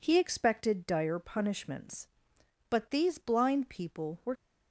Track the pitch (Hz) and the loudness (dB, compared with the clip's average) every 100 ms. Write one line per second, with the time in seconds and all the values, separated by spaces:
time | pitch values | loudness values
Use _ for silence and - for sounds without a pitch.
0 | - 349 349 - 233 220 226 196 175 165 | 4 4 2 0 0 2 -2 -2 0 0
1 | 160 170 - 220 208 196 - 135 - - | 0 -2 -4 -2 -2 -4 -8 -10 -10 -16
2 | - _ _ _ _ _ _ 233 - 285 | -16 _ _ _ _ _ _ -2 0 0
3 | 359 311 - 233 254 277 254 - 170 - | 0 0 0 2 4 2 -2 -6 -8 -4
4 | 156 170 - 254 _ _ _ | -6 -6 -6 -8 _ _ _